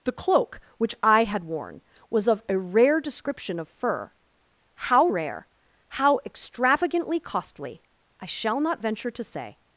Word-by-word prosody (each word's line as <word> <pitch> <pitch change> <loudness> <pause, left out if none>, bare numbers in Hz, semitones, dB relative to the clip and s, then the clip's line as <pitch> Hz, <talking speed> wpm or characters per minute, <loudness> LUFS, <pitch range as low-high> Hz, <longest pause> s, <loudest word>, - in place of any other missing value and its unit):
The 250 - -1
cloak 375 - +1 0.2
which 230 -1 -1
I 220 +1 +8
had 205 -3 -4
worn 160 -2 -9 0.3
was 220 -1 0
of 220 -3 +3
a 195 - +1
rare 225 - +4
description 280 - -5
of 160 -1 -10
fur; 245 - -4 0.6
how 255 +6 +4
rare, 355 - -2 0.4
how 280 +1 +3
extravagantly 330 +6 0
costly, - - -8 0.4
I - - -12
shall 225 +4 -1
not 320 -2 -1
venture 220 +2 -3
to 235 0 -9
say. - - -9
235 Hz, 145 wpm, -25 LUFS, 215-285 Hz, 0.6 s, I